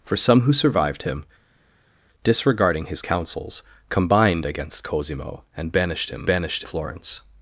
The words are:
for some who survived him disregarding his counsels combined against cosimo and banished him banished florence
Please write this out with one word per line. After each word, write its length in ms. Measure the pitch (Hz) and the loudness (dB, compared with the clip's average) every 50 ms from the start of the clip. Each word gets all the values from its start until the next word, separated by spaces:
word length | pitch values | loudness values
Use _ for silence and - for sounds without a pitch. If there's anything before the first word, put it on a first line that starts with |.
| _ | _
for 140 | - 110 | -2 0
some 240 | - - - 123 127 | 2 4 6 6 6
who 120 | 120 139 143 | 6 4 2
survived 500 | 143 - 147 - 90 76 73 71 - - | 4 2 2 2 2 0 0 -2 -4 -6
him 220 | - 69 73 - _ _ _ _ _ _ _ _ _ _ _ _ _ _ _ _ _ _ _ | -6 -6 -6 -10 _ _ _ _ _ _ _ _ _ _ _ _ _ _ _ _ _ _ _
disregarding 640 | _ - 113 - - 143 120 104 101 90 80 78 82 | _ 2 2 4 2 0 2 4 2 2 2 0 -4
his 160 | - - - | -6 -6 -8
counsels 640 | - - 92 90 82 - - - - - - - - - - _ _ _ | -2 -2 -2 -2 -2 -4 -6 -6 -6 -8 -10 -10 -12 -14 -20 _ _ _
combined 560 | - 95 92 85 101 107 110 101 87 82 76 | 0 0 4 4 6 6 6 4 4 0 -2
against 380 | 78 78 - 73 - - - | -4 -6 -6 -8 -6 -8 -8
cosimo 600 | - - - 76 73 - 73 65 - - - - _ _ _ | -6 -4 -4 -4 -2 -4 -6 -6 -8 -10 -12 -14 _ _ _
and 160 | - 85 82 | -8 -8 0
banished 380 | - 92 90 87 80 - - - | 2 2 2 2 -2 -6 -6 -8
him 160 | - - - | -8 -4 0
banished 380 | 87 90 90 87 78 - - - | 0 0 0 0 -4 -6 -8 -8
florence 580 | - - 82 76 69 - - - - - - _ - - - | -6 -6 -6 -6 -6 -10 -8 -6 -6 -6 -6 _ -18 -20 -20